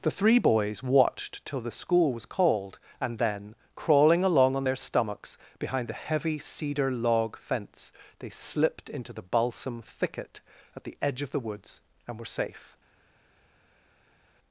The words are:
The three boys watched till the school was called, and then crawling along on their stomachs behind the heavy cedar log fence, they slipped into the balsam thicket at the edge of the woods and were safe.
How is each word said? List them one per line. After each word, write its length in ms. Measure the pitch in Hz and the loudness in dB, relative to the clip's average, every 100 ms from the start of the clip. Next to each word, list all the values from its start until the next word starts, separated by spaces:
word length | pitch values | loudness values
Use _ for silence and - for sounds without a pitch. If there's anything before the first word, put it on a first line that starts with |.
The 80 | 156 | -2
three 280 | - 208 240 | 2 4 6
boys 420 | 156 110 104 107 | 6 4 0 -4
watched 640 | 127 135 123 - - - | 2 4 4 2 -12 -12
till 160 | - 135 | -8 -6
the 100 | 113 | -6
school 400 | - - 175 156 | -10 0 2 4
was 140 | 117 | 0
called, 540 | - - 175 107 95 - _ _ | -6 2 2 2 -2 -16 _ _
and 200 | 123 117 | -6 0
then 340 | 117 101 104 - _ | 0 -2 -10 -18 _
crawling 480 | - - 143 156 170 | -8 4 6 6 4
along 320 | 185 156 131 | 4 4 4
on 100 | 135 | 4
their 140 | 135 131 | -2 -2
stomachs 600 | - 123 110 104 - - - _ | 0 0 0 -6 -12 -18 -20 _
behind 300 | - 131 117 | -4 -4 -4
the 40 | |
heavy 460 | - - 156 160 151 | -8 -4 -2 -2 -4
cedar 520 | - - 147 143 135 | -6 -6 -4 0 0
log 460 | 123 117 113 113 | 0 2 2 2
fence, 580 | - - 123 104 - - - - _ | -6 -6 -6 -4 -14 -16 -18 -20 _
they 120 | 120 | -12
slipped 600 | - - 156 151 - - | -8 -4 0 0 0 -10
into 240 | 139 120 | -10 -8
the 100 | 107 | -10
balsam 580 | 90 117 120 - 135 120 | -2 0 0 -2 -8 -8
thicket 580 | - - 175 - 107 - _ - _ | -14 -6 -6 -6 -12 -16 _ -20 _
at 80 | - | -14
the 140 | - - | -14 -4
edge 220 | 147 127 | -4 -4
of 80 | 135 | -4
the 80 | 143 | -4
woods 420 | 113 104 - - _ _ - | -4 -8 -12 -20 _ _ -14
and 100 | 110 | -10
were 60 | |
safe. 500 | 117 - 104 - - _ _ _ _ _ _ _ _ _ _ _ _ _ _ _ _ _ _ | -6 -4 -4 -6 -20 _ _ _ _ _ _ _ _ _ _ _ _ _ _ _ _ _ _